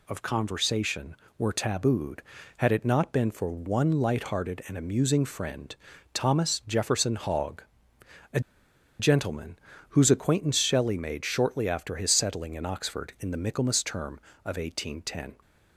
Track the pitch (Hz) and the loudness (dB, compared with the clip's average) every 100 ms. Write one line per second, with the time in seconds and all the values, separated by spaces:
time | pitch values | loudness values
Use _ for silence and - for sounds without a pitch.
0 | - 101 - 117 107 92 - 110 104 - | -8 -8 -2 -2 0 -2 0 0 0 -4
1 | 73 82 - - 113 - 117 95 131 117 | -10 -16 -20 -2 -2 0 -2 2 2 2
2 | 69 73 - - - - 120 110 120 127 | -2 -10 -16 -20 -20 0 2 4 4 2
3 | 170 135 113 - 90 85 87 107 156 151 | 2 0 0 -2 -4 -4 -2 2 2 2
4 | 117 120 - 98 90 90 - 95 85 107 | 2 0 -2 -4 -4 -6 -8 -8 -2 0
5 | 135 143 135 - 80 69 71 - - - | 4 4 2 -4 -8 -8 -14 -16 -18 -20
6 | _ - 127 147 165 - 104 113 104 127 | _ 0 2 2 2 -2 0 -2 2 0
7 | 123 104 - 78 71 - - _ _ _ | 0 -2 -2 -2 -2 -8 -20 _ _ _
8 | - - - 135 - _ _ _ _ - | -20 -20 -4 -4 -4 _ _ _ _ 0
9 | - 143 95 76 76 - - - - 143 | 4 4 2 -6 -10 -16 -20 -20 0 4
10 | 135 135 - 175 156 - - 131 117 95 | 6 6 4 2 2 0 2 2 2 -2
11 | 80 73 - - 123 - 104 85 - 85 | -2 -4 -4 0 0 2 0 -2 -4 -4
12 | 92 - 101 85 82 80 85 92 - 73 | 2 2 2 -4 -8 -6 -4 -4 -6 -6
13 | 82 - 95 85 98 - 127 123 - 92 | -10 -8 -4 -2 -2 0 0 0 -2 -6
14 | 73 69 - - 98 90 80 - - 76 | -6 -10 -20 -12 -8 -6 -6 -6 -8 -8
15 | - 82 67 - _ _ _ | -8 -8 -10 -14 _ _ _